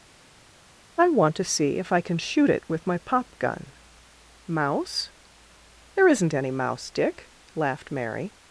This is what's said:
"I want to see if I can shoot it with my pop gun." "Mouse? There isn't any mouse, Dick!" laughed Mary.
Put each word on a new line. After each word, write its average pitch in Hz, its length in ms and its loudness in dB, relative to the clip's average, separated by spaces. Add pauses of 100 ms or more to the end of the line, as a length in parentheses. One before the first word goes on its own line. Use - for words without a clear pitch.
(960)
"I 349 120 6
want 185 280 4
to 190 80 -4
see - 340 0
if 180 140 -4
I 180 100 4
can 170 160 -2
shoot 285 340 2
it - 180 0
with 160 180 -4
my 175 120 -2
pop - 400 -4
gun." - 340 -6 (720)
"Mouse? 165 640 -4 (840)
There 381 140 4
isn't 175 260 2
any 131 160 -2
mouse, 127 400 -6
Dick!" - 400 -4 (240)
laughed 139 360 -4
Mary. 123 440 -6 (160)